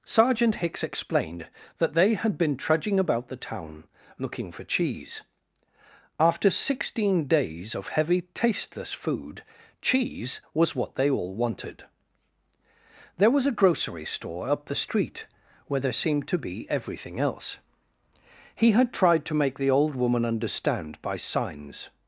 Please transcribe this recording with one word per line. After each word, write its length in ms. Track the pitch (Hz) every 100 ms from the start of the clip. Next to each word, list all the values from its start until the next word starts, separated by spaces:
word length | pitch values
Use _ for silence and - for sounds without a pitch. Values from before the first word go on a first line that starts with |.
Sergeant 520 | - 220 247 240 233
Hicks 280 | - 170 -
explained 640 | 156 - - 156 85 85 - - - _
that 160 | 160
they 220 | 151 202
had 220 | 208 220 151
been 200 | 160 135
trudging 420 | - 156 208 196
about 280 | 165 120 127
the 80 |
town, 500 | 131 - 104 80 78 - _ - -
looking 340 | 127 - 95
for 120 | -
cheese. 580 | 92 - 170 90 - - - _ _ _ _ _ - - _ -
After 300 | 165 165 196
sixteen 760 | - - 262 - - 208 180 139
days 480 | 156 95 82 104
of 140 | 110 -
heavy, 340 | - 156 180 175
tasteless 600 | - 233 - - 107 -
food, 500 | - - 113 73 82 - - - _
cheese 640 | - 262 85 78 123 - _
was 220 | 151 165
what 200 | 131 107
they 160 | - 143
all 240 | 120 90
wanted. 480 | 98 120 - - - - _ _ _ _ _ _ _ _ _ _ - - -
There 140 | 208
was 140 | 277
a 80 | 262
grocery 520 | 220 190 151 - 85
store 440 | 78 - 92 85 113
up 180 | 143 -
the 80 |
street, 520 | 135 - 220 135 - - _ _ _ _
where 140 | 139
there 100 | 127
seemed 380 | - 160 147 139
to 80 | 170
be 320 | 110 95 131
everything 500 | 143 - 85 87 90
else. 400 | 139 - - - _ _ _ _ _ _ _ - -
He 160 | - 226
had 220 | 208 247
tried 320 | - 180 165
to 100 | -
make 240 | 156 143 135
the 120 | 135
old 260 | 135 151 135
woman 280 | 123 120
understand 760 | 117 113 110 - - 117 78 78
by 160 | 101 98
signs. 720 | - 143 110 73 71 69 - _